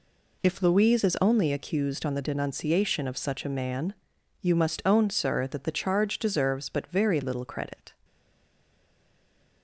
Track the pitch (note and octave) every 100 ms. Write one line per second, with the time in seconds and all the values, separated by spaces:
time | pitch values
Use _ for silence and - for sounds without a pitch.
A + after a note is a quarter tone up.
0 | _ _ _ _ F#3 - F3 F3+ A3 A#3
1 | F#3 G3 G3+ A#3 D#3 C#3+ - D3+ C#3+ C#3
2 | D3+ C#3 C#3 C#3+ C#3+ - D3 E3+ G#3 -
3 | C3+ B2+ - C3+ - C3+ B2+ B2+ E3+ -
4 | _ _ _ _ F3+ E3+ D#3+ - F#3+ A3
5 | G#3+ - C#3 B2+ C3 C#3+ - - - G3
6 | G#3+ - G#3+ F3 C3+ C3+ - D3+ - F3+
7 | G#3+ D#3+ B2+ B2 B2+ - - - - _
8 | _ _ _ _ _ _ _ _ _ _
9 | _ _ _ _ _ _